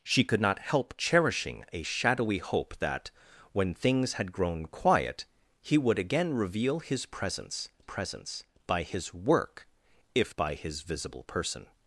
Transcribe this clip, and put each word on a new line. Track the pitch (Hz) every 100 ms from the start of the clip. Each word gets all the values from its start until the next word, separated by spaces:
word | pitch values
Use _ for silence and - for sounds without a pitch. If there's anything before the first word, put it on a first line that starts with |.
She | - -
could | 117 107
not | 104 98
help | - 143 - -
cherishing | - 170 151 - - - -
a | 85
shadowy | 78 - 120 127 110 95
hope | - 90 69 -
that, | 78 67 - _ - - -
when | 101 95
things | 85 123 131 127
had | - 95
grown | 90 87 82
quiet, | 78 - 180 135 62 - - _ _ _
he | - 151
would | 123 104
again | 92 143 175
reveal | 127 95 107 127 160
his | - 131
presence | - - 98 - - - - _
presence | - - 92 - - - - _ -
by | 87
his | 87 95 -
work, | 87 104 156 - - - _ _ _ _
if | 127 104 -
by | 78 73
his | 80 76
visible | - 78 - 62
person. | - 90 - - - _